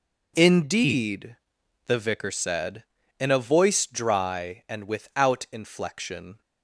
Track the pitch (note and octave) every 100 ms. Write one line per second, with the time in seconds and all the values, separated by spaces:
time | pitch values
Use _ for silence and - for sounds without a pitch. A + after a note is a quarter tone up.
0 | _ _ _ - F3 F3+ C#3+ G#3 A#3 B2+
1 | G#2+ G2 A#2 A#2 _ _ _ _ - B2
2 | G#2+ G#2+ G2+ - F#2 E2 F2 G2 _ _
3 | _ _ C3+ C3+ A#2 D#3 G3 G3 - B2
4 | A2+ G2 F#2 F2+ F2+ F2+ - A2 G2+ G#2+
5 | - C#3 C3+ B2+ - A#2 G#2 - F2+ -
6 | - F2 F2 G2 _ _